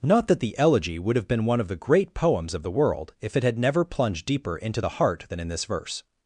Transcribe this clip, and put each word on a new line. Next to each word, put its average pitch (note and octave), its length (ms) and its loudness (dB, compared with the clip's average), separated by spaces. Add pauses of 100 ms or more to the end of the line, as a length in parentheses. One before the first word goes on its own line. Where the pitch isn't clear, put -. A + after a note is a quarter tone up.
Not G#3 240 4
that F#3 120 4
the A2 180 -4
Elegy G#2+ 400 4
would G2+ 180 0
have A2+ 120 0
been A2+ 180 0
one A#2+ 140 2
of G#2 80 -2
the F#2 80 -6
great E3 400 2
poems F#2+ 400 0
of D#2+ 80 -6
the F2+ 80 -4
world G2 500 -2
if A2 160 -4
it B2 60 2
had A#2 160 0
never C#3 260 2
plunged G#2+ 400 -2
deeper C3 320 -4
into A2 240 -4
the F#2+ 120 -2
heart G2 380 -2
than F2 120 -6
in E2+ 80 -4
this E2+ 160 -4
verse. - 380 -6 (240)